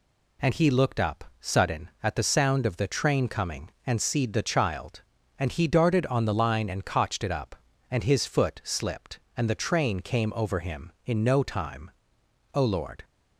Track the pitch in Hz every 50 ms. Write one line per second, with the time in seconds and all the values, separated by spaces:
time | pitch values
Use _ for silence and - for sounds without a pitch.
0 | _ _ _ _ _ _ _ _ - 131 123 - 165 147 127 127 135 - - -
1 | 95 80 76 _ - - - _ - - - 120 95 - 80 76 78 - _ _
2 | - 110 - - - - - 156 139 135 135 135 120 107 87 - 101 - - -
3 | - 151 143 135 127 117 - - 98 87 76 67 73 - _ _ _ 135 123 107
4 | - - - 151 131 113 101 113 - - - 143 110 87 78 65 62 - - -
5 | _ _ _ _ _ _ _ - 135 127 - - 170 151 - 165 165 175 170 160
6 | - - 127 117 113 107 104 110 113 117 113 110 110 98 92 98 - - - 131
7 | 107 - - - - 92 87 76 69 _ - _ _ _ _ _ _ _ 127 123
8 | 90 110 143 123 - - - 139 107 80 - - _ - - - 117 95 71 -
9 | _ - - - _ _ _ - 117 107 117 - - - 175 165 151 120 98 92
10 | - - - 120 110 107 - - 113 95 101 87 82 92 80 71 82 82 _ _
11 | _ - 120 107 110 123 131 143 127 - - 104 82 71 - - 80 - _ _
12 | _ _ _ _ _ _ _ _ _ _ - 143 135 113 98 85 71 - - -
13 | - _ _ _ _ _ _